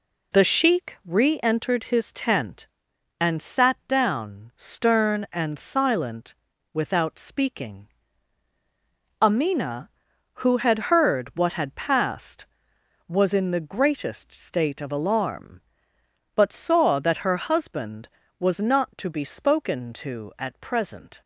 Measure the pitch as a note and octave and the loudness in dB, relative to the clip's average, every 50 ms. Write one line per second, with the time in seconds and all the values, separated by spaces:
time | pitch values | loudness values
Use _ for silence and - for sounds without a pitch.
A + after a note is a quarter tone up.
0 | _ _ _ _ _ _ - G3 F#3 - - - - E4 F4 F4+ _ - - _ | _ _ _ _ _ _ 4 4 6 6 4 4 6 4 4 4 _ -8 -20 _
1 | _ F3+ E3 G3+ B3+ D4 D#4+ - - - A3 A#3 - - B3 B3 - - B3 A#3 | _ -2 2 2 4 4 2 0 0 0 0 0 0 -2 -2 -2 -2 0 -2 0
2 | A3 - - - - B3 G#3+ E3 B2 G2 - - - _ _ _ _ _ _ _ | 0 -2 -10 -6 0 2 2 2 0 -4 -10 -14 -20 _ _ _ _ _ _ _
3 | _ _ _ _ E3+ E3+ E3 D#3 - - - - B3 B3+ B3+ _ _ - C4+ C4+ | _ _ _ _ 0 0 0 -2 -4 -4 2 4 4 4 2 _ _ -2 0 0
4 | B3+ G3+ D3+ A#2+ A2 G#2 G2+ G2+ G#2+ A#2 _ - - - - - - A#3 A3+ A3 | 2 0 0 -4 -6 -8 -12 -16 -18 -20 _ -14 -10 -10 -6 0 2 2 4 4
5 | G#3+ G#3+ G#3 G#3 G#3 - - E3+ E3 D3+ D3+ - - - - C4+ C4+ C4+ A#3 F#3 | 2 0 0 -4 -6 -6 -4 -4 -4 -2 -4 -6 -8 -2 -2 0 2 2 2 0
6 | C#3 A#2 A2+ A2+ - - - _ _ _ _ _ _ _ _ D#3 D3+ - G3 F3 | 0 -4 -6 -10 -14 -18 -20 _ _ _ _ _ _ _ _ -4 -2 0 0 0
7 | D#3+ D#3+ _ - - - - - C4+ C4 _ - C3 A2 G2+ G2 G2 _ _ _ | 0 -2 _ -10 -12 -8 -4 -2 -2 -2 _ -8 -10 -10 -10 -16 -20 _ _ _
8 | _ _ _ _ _ _ _ _ _ _ _ _ _ _ _ _ _ _ _ _ | _ _ _ _ _ _ _ _ _ _ _ _ _ _ _ _ _ _ _ _
9 | _ _ _ _ A3 G#3 G#3 A#3 D4+ F#4 F#4+ C#4+ F3 B2+ A#2 A#2+ E3 _ _ _ | _ _ _ _ 2 4 4 2 0 0 0 0 -2 -4 -4 -8 -10 _ _ _
10 | _ _ _ _ _ _ _ - - B3+ B3 A#3 - B3 A3 G#3+ G#3+ - E4+ E4+ | _ _ _ _ _ _ _ 0 2 2 2 4 2 2 2 0 2 2 4 4
11 | D#4 G#3 D3 B2+ B2+ - _ E3 F3 E3+ - - D3+ C3+ _ - - - C#4 B3+ | 4 4 0 0 -4 -8 _ 0 0 0 0 -4 -6 -6 _ -12 -2 0 2 2
12 | F#3+ C3 F2+ - - - - - - _ _ _ _ _ _ _ _ _ _ _ | 2 -2 -4 -8 -12 -16 -16 -16 -18 _ _ _ _ _ _ _ _ _ _ _
13 | _ - E3+ G3 G3+ F3+ G3+ G3 F#3 F3+ F3 F3 D#3+ - - G#3+ C4+ D4+ D4 - | _ -2 2 2 2 4 2 0 0 0 -2 -2 -4 -6 -2 0 2 2 0 -2
14 | - B2 G#2 - - _ - - - - - F3 D#3+ D3+ C#3 - D3+ C3 C#3+ C#3+ | -6 -8 -6 -6 -10 _ -10 -12 -12 -4 -2 0 0 0 -2 -6 -8 -6 -4 -2
15 | D3+ F#3 A3 A3+ G3 C#3 F#2 A1+ G1+ - F#2 F#2+ _ _ _ _ _ _ _ _ | 0 0 0 0 0 -2 -4 -8 -14 -18 -20 -20 _ _ _ _ _ _ _ _
16 | _ _ _ _ _ _ _ - G#3 - - - - - E4 F4 D#4 G#3+ D3 C#3+ | _ _ _ _ _ _ _ 4 4 4 2 -8 0 2 4 4 6 4 4 2
17 | C#3+ E3+ D#3+ - - F#3+ F3+ F3+ - - D#4 E4 - - - D3+ A2+ G#2+ G#2+ A2 | 2 0 0 0 0 -2 -2 -2 0 0 0 0 0 -4 -8 -8 -8 -8 -10 -14
18 | A2+ - _ _ _ _ _ _ F3+ F#3 F3 - G#3 A3+ C4 C#4 C4 _ _ - | -16 -18 _ _ _ _ _ _ 0 0 2 2 0 2 2 2 0 _ _ -8
19 | - F3+ D3+ D3+ C#3+ - - - _ C#4+ D4+ D#4 _ - D#3 B2+ B2 A#2+ A2+ - | -8 -6 -4 -4 -6 -6 -8 -2 _ 2 2 2 _ -4 -4 -4 -6 -10 -10 -8
20 | - C#3+ B2+ A2+ G#2+ G2+ - - C3 C3 _ _ - - B3 A#3 G#3 - G#2+ E2+ | -8 -8 -8 -8 -10 -12 -10 -8 -8 -8 _ _ -10 -4 -2 -2 -2 -4 -8 -12
21 | E2+ - - - _ | -16 -20 -20 -20 _